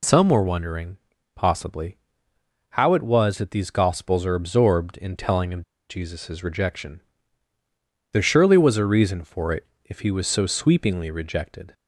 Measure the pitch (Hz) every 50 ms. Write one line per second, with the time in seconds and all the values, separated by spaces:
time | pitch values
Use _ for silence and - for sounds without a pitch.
0 | - - - 160 196 196 147 107 98 92 87 87 82 85 80 82 85 87 95 _
1 | _ _ _ _ _ _ _ - - 92 85 - - 90 - 80 80 87 - _
2 | _ _ _ _ _ _ _ _ _ _ _ _ _ _ - - 127 160 185 170
3 | - 117 117 117 107 104 98 - 104 - - 104 92 - - - 92 90 85 -
4 | - - 92 90 90 92 90 90 87 85 - 120 120 107 90 85 85 87 - -
5 | - 95 92 - - - 95 92 90 90 90 90 87 _ _ _ _ _ - 92
6 | 87 82 87 82 - - 85 87 90 87 80 - 98 90 - - - 73 76 -
7 | _ _ _ _ _ _ _ _ _ _ _ _ _ _ _ _ _ _ _ _
8 | _ _ - 107 98 - - 151 180 190 190 180 160 139 107 107 104 101 104 107
9 | 107 92 95 87 82 _ _ 90 82 82 82 - _ _ _ _ _ _ 98 -
10 | - 107 95 95 90 - - - 98 90 - - - 156 170 170 - 113 92 87
11 | 82 80 80 82 82 85 - 80 76 _ - - - - _ _ _